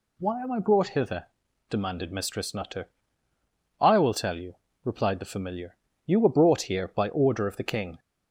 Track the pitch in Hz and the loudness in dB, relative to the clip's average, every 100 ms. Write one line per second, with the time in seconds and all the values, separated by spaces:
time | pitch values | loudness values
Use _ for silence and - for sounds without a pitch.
0 | _ _ 185 240 254 240 190 202 180 143 | _ _ -4 -4 -6 -4 4 4 4 -2
1 | 127 87 - _ _ _ _ 110 98 87 | -2 -6 -10 _ _ _ _ -4 -4 -6
2 | 87 95 - - - 104 - 95 85 _ | -6 -6 -6 -6 -6 -8 -8 -10 -12 _
3 | _ _ _ _ _ _ _ _ 160 214 | _ _ _ _ _ _ _ _ 4 6
4 | 139 104 95 85 90 - _ _ 127 - | 4 0 -4 -6 -10 -16 _ _ -8 0
5 | 104 95 - 104 92 90 87 _ _ _ | 0 0 -6 -8 -6 -8 -12 _ _ _
6 | - 202 220 143 165 147 - 90 - - | 0 4 4 6 6 4 0 -4 -2 -2
7 | 104 - 117 117 101 - - 113 90 85 | -2 2 2 2 -2 -4 -6 -4 -6 -12
8 | _ _ _ | _ _ _